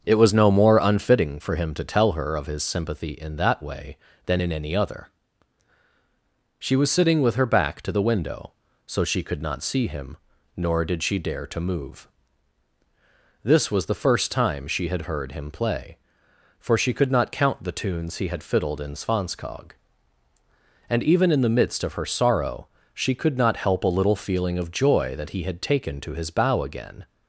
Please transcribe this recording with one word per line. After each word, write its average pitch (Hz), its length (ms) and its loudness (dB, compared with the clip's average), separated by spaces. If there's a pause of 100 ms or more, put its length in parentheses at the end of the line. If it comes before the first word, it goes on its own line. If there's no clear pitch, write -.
It 107 100 4
was 107 180 8
no 107 160 6
more 107 320 6
unfitting 98 580 2
for - 160 -4
him 80 200 -2
to 82 80 -6
tell 104 300 2
her 76 220 -4
of 73 120 -6
his 73 160 -6
sympathy 80 480 -6
in 78 240 -10
that 92 260 0
way 73 360 -10 (280)
than 90 160 0
in 87 120 0
any 78 220 -4
other. - 360 -4 (1500)
She - 180 -2
was 143 140 2
sitting 165 320 4
with 117 140 2
her 127 100 2
back 95 360 0
to 92 100 -4
the 101 100 2
window, 85 500 -2 (340)
so - 180 -2
she 87 200 -2
could 78 180 -4
not 73 220 -6
see 127 240 -2
him, 73 280 -8 (400)
nor 82 280 0
did 82 180 -2
she 98 160 -2
dare 73 300 -6
to - 120 -6
move. 82 480 -6 (1300)
This 143 300 2
was 98 140 0
the 107 80 -2
first - 360 2
time 76 380 -2
she 87 200 -4
had 87 140 -2
heard 71 300 -6
him 73 180 -8
play, 71 480 -6 (600)
for - 180 2
she 120 180 0
could 131 180 2
not 123 200 2
count - 320 -2
the 90 80 -4
tunes 85 460 -4
he 92 100 -2
had 82 160 -6
fiddled 76 360 -2
in 71 120 -6
Svanskog. - 800 -6 (1160)
And 120 120 2
even 170 300 4
in 139 100 4
the 117 80 4
midst 120 340 2
of 82 100 -4
her 80 120 -4
sorrow 80 600 0 (260)
she - 200 -2
could 135 240 -2
not 117 180 4
help 95 280 0
a 92 100 2
little 95 220 4
feeling 90 420 -2
of 85 140 -4
joy 87 440 2
that 76 140 -8
he 85 140 -4
had 87 180 -6
taken 98 400 -2
to 76 120 -8
his 80 160 -6
bow 117 320 2
again. 67 440 -10 (240)